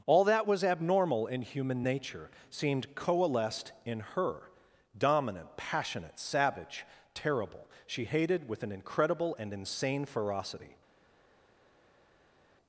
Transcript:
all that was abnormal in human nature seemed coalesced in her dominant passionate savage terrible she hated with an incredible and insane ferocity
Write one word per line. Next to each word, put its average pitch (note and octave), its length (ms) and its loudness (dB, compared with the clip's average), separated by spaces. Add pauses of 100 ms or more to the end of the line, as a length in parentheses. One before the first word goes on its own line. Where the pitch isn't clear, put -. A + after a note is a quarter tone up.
all E3+ 180 8
that G#3+ 240 4
was G3 160 2
abnormal E3+ 640 2
in B2+ 140 -2
human B2+ 440 -2
nature B2+ 460 -2 (200)
seemed C#3 460 -2
coalesced D3 800 0 (120)
in A2+ 160 -4
her G#2 480 -4 (480)
dominant A#2+ 600 0
passionate - 640 -6
savage C3 680 0 (280)
terrible C3 540 -2 (180)
she B2 200 -6
hated D#3+ 420 0
with A2 160 -4
an G#2 80 -6
incredible D#3 680 0
and G#2 160 -6
insane C3+ 520 -2
ferocity G2+ 720 -4 (1900)